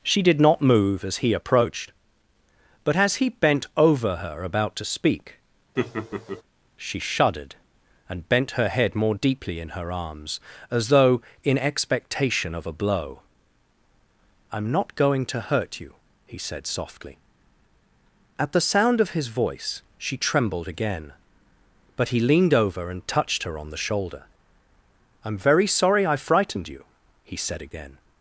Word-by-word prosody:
She 205 - +3
did 175 -5 +5
not 155 +2 +7
move 105 -8 +4
as 95 -1 -3
he - - +1
approached; - - +1 0.9
but 150 - +1
as 200 +1 +4
he 265 -1 +1
bent 155 - +2
over 140 - +4
her 85 0 -9
about 105 +3 -2
to - - -5
speak, - - -2 1.4
she - - -7
shuddered 75 -2 0 0.5
and 90 -3 -10
bent 125 +2 +2
her 120 -4 +1
head 125 +1 0
more 110 0 +1
deeply 105 -6 -2
in 80 -2 -10
her 85 -2 -8
arms, 80 -4 -7 0.3
as 120 -2 -1
though 130 -4 +6 0.2
in 135 -1 +2
expectation 130 - -1
of 85 - -9
a 85 - -6
blow. 100 -1 -3 1.3
"I'm 110 +1 -4
not 195 +7 -1
going 140 -2 +2
to 115 -8 -6
hurt - - -1
you," - - -16 0.3
he - - -15
said - - -8
softly. - - -8 1.2
At 145 +1 -2
the 180 - +4
sound 220 +7 +4
of 215 - +2
his 155 -7 -3
voice 110 - -3 0.2
she - - -5
trembled 85 +1 0
again, 85 -5 -6 0.8
but - - 0
he 120 -2 0
leaned 155 +7 +4
over 95 -5 +2
and 90 -1 -11
touched - - 0
her 80 -3 -7
on 75 0 -12
the 80 +3 -5
shoulder. 100 -5 -4 1.0
"I'm 110 -2 -6
very 150 - +5
sorry 195 +1 +4
I 150 -4 +2
frightened 135 - 0
you," 70 - -16 0.4
he - - -12
said - - -4
again. 70 -4 -15
115 Hz, 150 wpm, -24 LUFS, 90-145 Hz, 1.4 s, not